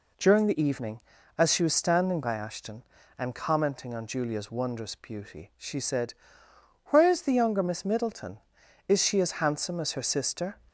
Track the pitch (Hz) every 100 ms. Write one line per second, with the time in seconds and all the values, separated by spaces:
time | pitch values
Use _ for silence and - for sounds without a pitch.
0 | _ _ 185 214 214 156 147 135 113 113
1 | _ - - - 165 - 170 - - 170
2 | 185 175 127 110 107 - - 110 _ _
3 | - - 127 - - 156 151 135 123 117
4 | 113 131 120 107 104 117 127 117 107 -
5 | - 107 98 78 90 _ - 143 - 127
6 | 120 - _ - - - _ _ - 294
7 | 349 359 - 247 233 202 180 170 190 226
8 | 233 - 92 98 _ _ _ _ - 196
9 | - 202 175 - 156 147 - 175 151 -
10 | - 143 127 - 180 - _